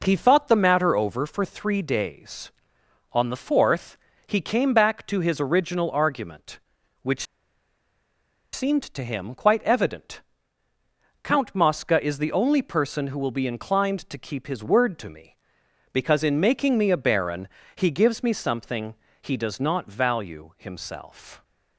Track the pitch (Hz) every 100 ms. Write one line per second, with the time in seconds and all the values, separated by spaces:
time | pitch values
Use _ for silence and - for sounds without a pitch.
0 | - 190 247 294 - 220 185 180 180 104
1 | 107 120 147 - 190 - 208 202 151 117
2 | 95 71 - - - _ _ _ _ _
3 | _ 120 123 127 - 285 113 160 - -
4 | _ _ - 208 - 226 269 220 214 214
5 | - 202 170 143 135 180 170 175 170 139
6 | 156 123 92 76 - - _ _ _ _
7 | 127 135 - _ _ _ _ _ _ _
8 | _ _ _ _ _ - 262 294 - -
9 | 120 110 113 131 208 220 - 233 190 85
10 | - - _ _ _ _ _ _ _ _
11 | _ _ - 294 233 190 160 151 - 165
12 | 143 143 151 175 254 294 262 170 139 -
13 | 139 139 135 123 131 120 - 196 196 196
14 | - - - 139 - 127 107 214 240 165
15 | 98 78 - _ _ _ _ _ _ 131
16 | - 151 156 143 196 269 277 240 208 170
17 | 123 104 87 87 98 - - - 185 143
18 | 226 226 240 220 - 117 - 117 110 110
19 | _ _ - 127 110 - 143 175 - 101
20 | 127 120 98 78 80 _ 101 90 - 76
21 | - - - - _ _ _